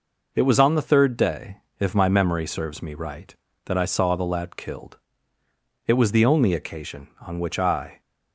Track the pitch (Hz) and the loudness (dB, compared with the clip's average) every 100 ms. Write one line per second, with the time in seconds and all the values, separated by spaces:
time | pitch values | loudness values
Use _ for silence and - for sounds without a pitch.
0 | _ _ _ - 135 117 139 160 - 143 | _ _ _ 0 2 4 4 2 2 4
1 | 139 120 95 73 58 101 _ _ 98 101 | 4 2 -2 -2 -12 -16 _ _ 0 2
2 | 92 98 92 85 80 - 80 76 80 76 | 4 4 2 0 -4 -6 -6 -8 -10 -8
3 | 80 73 - _ _ _ - 92 90 - | -8 -10 -16 _ _ _ -4 -2 0 0
4 | 90 90 90 87 85 - - 69 - - | 0 0 -2 -4 -6 -10 -12 -12 -14 -20
5 | _ _ _ _ _ _ _ _ - 123 | _ _ _ _ _ _ _ _ -2 2
6 | 110 110 113 156 110 85 - 80 76 71 | 2 4 4 4 2 0 -4 -12 -12 -14
7 | 69 _ - 87 85 - 90 78 69 - | -16 _ -10 -6 -4 -2 0 -2 -6 -18
8 | _ _ _ | _ _ _